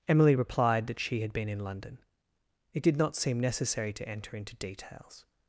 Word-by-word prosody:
Emily 155 -3 +8
replied 115 -3 +2
that 120 - -7
she 120 -3 -1
had 110 -1 -5
been 110 -2 -3
in 105 0 -5
London; 100 +6 -10 0.7
it 155 - -5
did 165 -4 +5
not 155 0 +1
seem 125 -4 0
necessary 120 -3 -1
to 105 - -10
enter 105 0 -9
into 105 +2 -10
details. 95 -3 -13
115 Hz, 185 wpm, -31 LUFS, 105-130 Hz, 0.7 s, Emily